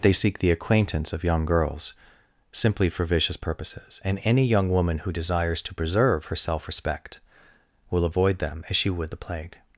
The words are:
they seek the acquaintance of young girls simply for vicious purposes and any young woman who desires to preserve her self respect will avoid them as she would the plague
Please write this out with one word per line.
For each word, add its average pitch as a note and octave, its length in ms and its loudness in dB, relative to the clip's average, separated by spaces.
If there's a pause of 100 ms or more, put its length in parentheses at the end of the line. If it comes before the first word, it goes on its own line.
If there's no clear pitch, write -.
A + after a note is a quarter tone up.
they G2 120 6
seek - 260 2
the F2+ 120 4
acquaintance F#2 600 0
of E2 100 -6
young E2 220 2
girls D#2 480 0 (580)
simply G2+ 380 2
for E2+ 160 -2
vicious D#2+ 320 0
purposes - 640 -8
and G2 240 -2
any B2+ 200 4
young G2+ 260 2
woman F2 280 2
who F#2 140 -4
desires E2+ 500 -2
to - 120 -12
preserve F2+ 520 0
her - 100 -4
self D#2+ 300 -2
respect - 540 -6 (720)
will F2 140 2
avoid F#2 340 2
them D#2 320 -6
as - 60 -2
she - 120 0
would E2+ 220 -4
the - 60 -8
plague E2 420 -10 (180)